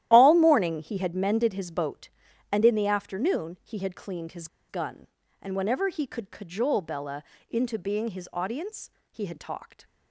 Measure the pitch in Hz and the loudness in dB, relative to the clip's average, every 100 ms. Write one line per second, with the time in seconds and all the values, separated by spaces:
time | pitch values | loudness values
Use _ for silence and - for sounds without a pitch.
0 | _ 233 269 339 320 269 175 160 - 196 | _ 8 10 8 6 6 2 -4 -4 -4
1 | 180 175 190 220 226 190 180 165 156 - | -2 -2 0 2 0 -2 -6 -2 -4 -4
2 | - _ _ _ _ 208 226 214 202 208 | -20 _ _ _ _ 4 4 4 0 -2
3 | - 190 285 247 160 185 _ 208 190 - | -4 -4 -2 -2 -4 -12 _ -6 -6 -8
4 | - 175 165 180 165 _ _ 180 147 - | -10 -8 -8 -12 -14 _ _ -8 -8 -8
5 | - _ _ _ 196 190 190 277 392 311 | -20 _ _ _ -6 -2 0 0 -2 -4
6 | 277 - 196 - 175 180 269 240 160 143 | -6 -8 -12 -16 -12 -2 0 0 -2 -6
7 | 143 143 - - _ 226 254 220 185 208 | -6 -8 -12 -20 _ -4 -2 -4 -4 -2
8 | 226 180 175 175 190 254 392 - - _ | -4 -8 -8 -6 -4 -4 -8 -12 -18 _
9 | _ - 190 151 - - - - - _ | _ -8 -8 -8 -10 -10 -12 -20 -20 _
10 | _ | _